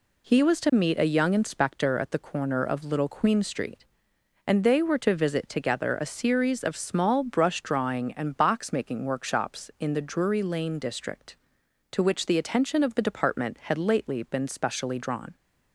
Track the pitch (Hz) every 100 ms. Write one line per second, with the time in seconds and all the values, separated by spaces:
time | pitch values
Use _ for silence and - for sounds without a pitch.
0 | _ _ - 247 294 330 302 240 170 160
1 | 160 151 160 208 214 - 139 - 139 127
2 | - 151 - 147 139 131 131 143 147 147
3 | 143 - 214 214 196 - - - _ _
4 | _ _ _ _ - 202 214 277 330 294
5 | - 175 156 143 - 156 135 127 123 123
6 | 147 - 240 247 254 254 - - - 175
7 | 185 262 262 170 170 - - 143 127 127
8 | 123 - 151 143 156 226 - 147 - 120
9 | 131 131 - 120 101 - - _ 151 147
10 | 147 170 185 214 190 165 160 156 123 -
11 | - - - - _ _ _ _ _ -
12 | 185 185 - 165 - 240 269 311 277 233
13 | 214 - 139 - 120 - - 156 185 226
14 | - 131 113 131 135 - 123 - 127 127
15 | 131 120 - - _ _ _